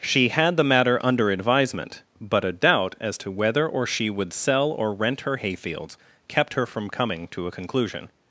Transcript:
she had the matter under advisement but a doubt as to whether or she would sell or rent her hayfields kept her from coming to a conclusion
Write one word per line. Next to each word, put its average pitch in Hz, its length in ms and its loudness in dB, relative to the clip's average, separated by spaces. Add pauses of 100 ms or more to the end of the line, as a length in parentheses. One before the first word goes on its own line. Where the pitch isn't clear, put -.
she 127 280 4
had 160 280 2
the 156 60 4
matter 127 400 4
under 123 260 2
advisement 104 720 0 (160)
but 104 240 0
a 92 80 -2
doubt 98 480 2
as 107 200 -4
to 101 120 -8
whether 113 360 0
or 123 180 -2
she 113 240 -2
would 98 240 -4
sell 143 380 2
or 107 220 -2
rent 107 280 -2
her 135 160 -4
hayfields 90 600 -8 (300)
kept - 280 0
her 127 100 0
from 104 240 -8
coming 90 400 -4
to 87 180 -6
a 90 40 -4
conclusion 101 580 -6 (220)